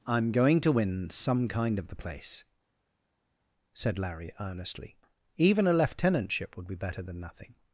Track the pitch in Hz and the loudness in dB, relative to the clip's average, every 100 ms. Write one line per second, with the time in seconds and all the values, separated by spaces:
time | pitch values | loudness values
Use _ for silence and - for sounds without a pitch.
0 | - 120 113 117 131 165 165 123 101 92 | 0 0 2 4 6 6 4 2 2 -2
1 | 87 - - 123 120 117 117 101 85 - | -2 0 2 2 0 0 0 -2 -4 -10
2 | 87 73 - - - _ _ _ _ _ | -10 -8 -6 -6 -10 _ _ _ _ _
3 | _ _ _ _ _ _ _ - - 92 | _ _ _ _ _ _ _ -6 -4 -4
4 | 95 82 82 - 98 90 90 - - _ | -6 -8 -12 -10 -10 -6 -6 -6 -12 _
5 | _ _ _ - 175 208 190 170 147 - | _ _ _ 4 4 6 4 4 2 2
6 | 180 170 95 - 92 - 90 92 95 92 | 2 2 -2 -6 -6 -12 -10 -8 -8 -8
7 | 92 87 87 - - - _ | -10 -10 -12 -14 -20 -20 _